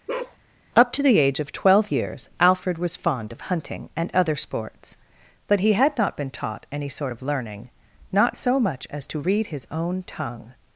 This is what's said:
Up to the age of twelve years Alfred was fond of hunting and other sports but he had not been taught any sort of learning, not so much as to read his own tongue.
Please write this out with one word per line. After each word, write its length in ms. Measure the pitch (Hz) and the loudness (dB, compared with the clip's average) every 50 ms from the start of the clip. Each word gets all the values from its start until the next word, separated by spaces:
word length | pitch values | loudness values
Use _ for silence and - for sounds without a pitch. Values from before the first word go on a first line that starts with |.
| _ - - - - - _ _ _ _ _ _ _ _ _ | _ -6 -6 -6 -6 -10 _ _ _ _ _ _ _ _ _
Up 160 | 220 247 240 - | 4 4 4 2
to 100 | - 277 | 2 4
the 160 | 277 233 160 | 4 4 6
age 180 | 139 139 139 | 4 4 2
of 140 | - 147 - | 0 -6 -6
twelve 400 | - - - 190 190 208 208 - | -8 2 4 6 6 6 4 2
years 380 | 147 123 104 95 - - - - - - | 0 0 0 -2 -6 -8 -10 -14 0 4
Alfred 400 | 175 180 185 - - 185 175 160 | 4 4 4 2 0 -4 -2 -2
was 160 | 175 170 - | -2 -4 -4
fond 360 | - - 170 135 120 107 104 | -2 -2 -2 -2 -2 -6 -8
of 100 | - - | -10 -12
hunting 480 | - - 185 165 - - - - - - _ | -4 -2 -2 -2 -2 -6 -8 -8 -10 -8 _
and 140 | 165 165 - | -6 -6 0
other 240 | - 185 175 170 151 | 0 0 2 2 0
sports 600 | - - - - 120 110 - _ _ - - - _ _ _ _ _ _ - _ _ _ | -2 -4 -4 -4 -6 -6 -6 _ _ -14 -14 -14 _ _ _ _ _ _ -20 _ _ _
but 140 | - 208 185 | 0 2 4
he 140 | 185 220 196 | 4 2 4
had 220 | 196 262 311 - | 4 4 2 2
not 180 | - 208 - - | 0 -2 -2 0
been 140 | - 143 131 | -4 -6 -6
taught 360 | - - - 110 107 113 - _ | -4 -6 -4 -6 -6 -6 -8 _
any 160 | 147 147 143 | -6 -6 -2
sort 240 | 139 - - 151 131 | -2 -2 -2 -2 -4
of 140 | 117 113 127 | -4 -4 -4
learning, 440 | 135 147 135 120 110 104 104 117 123 _ _ _ _ _ _ - - | -2 -2 -2 -4 -6 -10 -10 -12 -16 _ _ _ _ _ _ -12 -2
not 260 | - 196 226 247 - | 2 2 2 2 0
so 240 | - - 247 254 277 | 0 0 2 2 2
much 300 | 240 180 131 - - - | 2 0 -2 -4 -8 -8
as 160 | - 147 - | -8 -8 -8
to 140 | - - 151 | -6 -6 -4
read 280 | 143 180 202 214 214 | -2 0 0 0 -2
his 200 | - 160 135 - _ | -4 -6 -8 -6 _
own 320 | 143 160 170 175 180 185 180 | -4 -4 -2 -2 -4 -4 -6
tongue. 500 | - - - 151 120 120 117 117 120 127 _ _ _ _ | -8 -8 -6 -6 -6 -6 -10 -14 -16 -20 _ _ _ _